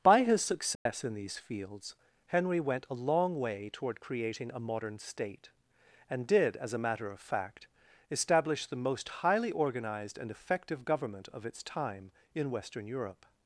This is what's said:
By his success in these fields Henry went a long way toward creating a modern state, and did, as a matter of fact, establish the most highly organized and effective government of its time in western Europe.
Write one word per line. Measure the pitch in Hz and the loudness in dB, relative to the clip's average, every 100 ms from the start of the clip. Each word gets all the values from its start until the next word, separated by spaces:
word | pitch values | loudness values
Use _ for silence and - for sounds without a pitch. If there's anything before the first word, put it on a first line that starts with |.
By | 185 226 | 10 10
his | 240 220 | 8 4
success | - 180 - - 117 - | 2 -2 -2 0 -2 -2
in | 123 | -6
these | 107 98 - | -6 -8 -10
fields | - 104 95 101 - - _ _ _ | -8 -8 -8 -12 -14 -16 _ _ _
Henry | 180 180 175 | 0 2 2
went | 139 127 - | 2 0 -2
a | |
long | 123 127 165 180 160 | -4 2 4 2 0
way | 120 101 104 | -2 -2 -6
toward | - 131 110 | -4 -4 -6
creating | - 123 113 110 120 | -6 -2 -2 -4 -8
a | 127 | -6
modern | 113 110 110 107 | -4 -4 -4 -8
state, | - - 107 - - _ _ _ _ - _ | -12 -6 -6 -6 -20 _ _ _ _ -20 _
and | 127 120 | -6 4
did, | 202 139 95 | 6 6 0
as | 120 | -4
a | 117 | -2
matter | 117 110 104 | 0 -2 -4
of | 98 | -10
fact, | - 110 95 - - _ _ - _ | -4 -2 -2 -12 -20 _ _ -20 _
establish | 143 - 165 156 147 - | -4 4 4 4 -4 -4
the | |
most | 127 127 127 - | -4 -2 -2 -6
highly | - 170 208 233 | 0 2 2 2
organized | 165 143 120 110 107 104 - | 0 0 0 -4 -6 -8 -8
and | 117 | -10
effective | - - 185 - 147 | -10 -2 -2 -2 -6
government | 123 151 131 101 - | 0 0 0 -8 -12
of | 127 | -10
its | 113 - | -10 -10
time | - 170 135 98 95 _ _ | -8 -4 -4 -6 -14 _ _
in | 160 143 | -4 -2
western | 117 - 120 104 | -2 -6 -10 -8
Europe. | 131 104 90 - _ | -6 -6 -8 -20 _